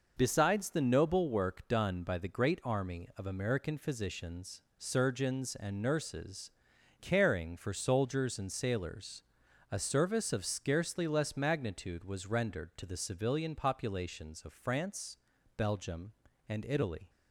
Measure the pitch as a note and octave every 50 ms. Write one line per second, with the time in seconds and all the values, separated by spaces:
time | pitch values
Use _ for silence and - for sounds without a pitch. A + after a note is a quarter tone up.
0 | _ _ _ - B2+ A#2+ - E3 D3+ E3 G3+ G#3+ F#3 - - E3+ C#3 B2 B2 C3+
1 | D#3+ D3+ F3 F#3 F3+ D3 A2+ G#2 F#2 F#2 - - - _ A#2+ A2+ G#2+ G2 F2+ F2+
2 | F2 G2+ F#2 F2 F2 F#2 - - A#2+ D3 F3+ - - B2+ A2 G2+ F#2+ F#2 F2 E2+
3 | F2 - - - G2 G2 F#2+ F#2+ G2 G#2+ C3 C#3 - D#3 D#3 C#3+ - D#3+ C3+ A2+
4 | G#2 F#2 - - - E2+ F2 F2+ F2+ - - - _ _ _ _ - - - C3
5 | B2+ C3+ B2+ B2 C3+ C3 C3 C3 C3 - - - - G2+ G2 G2+ G#2+ B2+ D#3 D#3+
6 | - - - E2 E2+ F2+ F#2+ - - - _ _ _ _ _ _ _ _ _ _
7 | - - F3 G3 G3+ E3 A2 F2 D#2+ E2 E2+ - - G#2 G2 - - - B2+ C3+
8 | C#3 A#2+ - C3+ C3 B2 - - G2 F#2+ - - - B2+ B2 G#2+ F2 D#2+ E2+ -
9 | - - - - _ _ _ _ _ _ _ _ - _ G2+ G2 - - - C3+
10 | E3 F#3 A3 A3+ G#3+ - - G2+ F#2+ - - - _ C3+ C#3 D#3+ E3+ - - -
11 | E3+ D#3+ D3+ D3+ D3 - - C#3 C#3 D3+ E3 D#3 B2+ G#2+ F#2 - - F#2+ F2 E2+
12 | F2+ F#2+ G2 F#2 F#2 F#2+ A2 A#2 A#2 G#2+ F2 F2 D#2 E2 _ - - F2 F#2 -
13 | - - F#2+ E2+ G#2+ A#2 C#3 D#3 D#3+ D#3+ D3+ - - C3+ C3 - - A2 G2 F#2
14 | F2+ E2+ - - D#2+ D#2 D#2 - - D#2 - - - - B2 C#3 E3+ G3+ - -
15 | - - - _ _ _ _ _ _ _ _ - A2 G#2 G#2 G2 - - E2+ E2
16 | F2+ G#2+ - _ _ - _ _ _ - A2 G#2+ G#2+ - C3+ D3 A#2+ F#2 D#2+ -
17 | F#2 - _ _ _ _